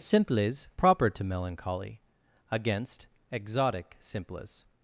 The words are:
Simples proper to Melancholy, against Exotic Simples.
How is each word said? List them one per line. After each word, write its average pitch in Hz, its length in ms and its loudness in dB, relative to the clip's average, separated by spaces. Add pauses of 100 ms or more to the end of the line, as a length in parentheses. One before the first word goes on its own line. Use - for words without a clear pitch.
Simples 131 640 2 (100)
proper 180 320 6
to 98 160 -4
Melancholy, 92 760 -4 (500)
against 113 560 -2 (280)
Exotic 110 640 -2
Simples. - 640 -10 (200)